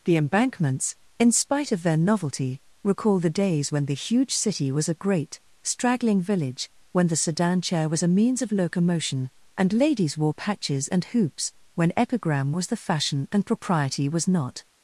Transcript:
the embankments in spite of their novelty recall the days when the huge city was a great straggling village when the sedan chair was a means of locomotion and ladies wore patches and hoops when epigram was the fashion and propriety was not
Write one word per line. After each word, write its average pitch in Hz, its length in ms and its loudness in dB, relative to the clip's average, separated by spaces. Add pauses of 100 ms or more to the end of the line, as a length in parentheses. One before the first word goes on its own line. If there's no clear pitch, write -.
the 170 140 4
embankments 156 760 0 (240)
in 233 120 6
spite 285 400 0
of 180 120 -2
their 165 140 2
novelty 156 600 0 (240)
recall 196 360 2
the 170 100 0
days 165 420 0
when 147 140 0
the 139 80 -4
huge 240 400 -2
city 151 380 -2
was 151 180 -2
a 165 60 -2
great 190 440 -2 (220)
straggling 240 580 0
village 175 520 -4 (200)
when 180 140 2
the 165 100 2
sedan 175 460 0
chair 160 260 -2
was 156 140 0
a 175 60 2
means 226 340 2
of 233 100 -4
locomotion 170 760 0 (300)
and 190 120 2
ladies 226 460 2
wore 151 160 0
patches - 560 -4
and 185 160 0
hoops - 480 -2 (220)
when 170 240 2
epigram 151 560 0
was 175 140 -4
the 226 100 -4
fashion 143 520 -2
and 202 160 0
propriety 147 600 -2
was 160 180 -2
not 175 380 0 (200)